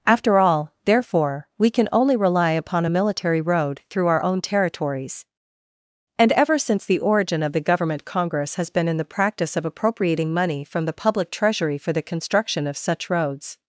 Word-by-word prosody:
After 220 -3 +5
all, 160 -5 +3
therefore, 165 - +1
we 220 +2 +4
can 230 -1 +1
only 255 +4 +4
rely 180 -6 +2
upon 170 +2 -1
a 165 0 0
military 180 -4 0
road 155 -4 -1
through 185 -3 -1
our 165 -2 +2
own 185 0 0
Territories; 160 -9 -3 0.9
and 230 0 +6
ever 310 +3 +4
since 220 -8 -1
the 185 - +1
origin 190 -7 +1
of 150 - -1
the 160 - -1
Government 165 -2 0
Congress 160 -5 -3
has 175 -2 -4
been 175 -1 0
in 165 -1 -1
the 160 - -3
practice 195 -1 -2
of 165 - -2
appropriating 165 -3 -1
money 165 -5 -1
from 160 +2 -4
the 160 - -3
public 195 -2 -1
Treasury 200 -9 0
for 155 +4 -4
the 160 -1 -1
construction 170 +1 -2
of 145 -1 -5
such 170 -2 -3
roads. 150 -5 -3
175 Hz, 185 wpm, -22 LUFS, 160-200 Hz, 0.9 s, and